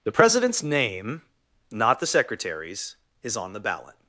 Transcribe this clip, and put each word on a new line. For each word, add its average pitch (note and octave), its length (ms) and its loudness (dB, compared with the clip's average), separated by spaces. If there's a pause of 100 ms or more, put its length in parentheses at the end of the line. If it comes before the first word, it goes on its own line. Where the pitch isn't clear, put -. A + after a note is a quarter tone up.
The G#2+ 80 -2
President's A#3 540 4
name, C3 600 -2 (460)
not A2+ 300 2
the - 80 -2
Secretary's F2+ 880 -4 (260)
is A#2 140 -6
on F#2+ 160 -8
the G#2 80 -10
ballot. D#2+ 360 -6 (120)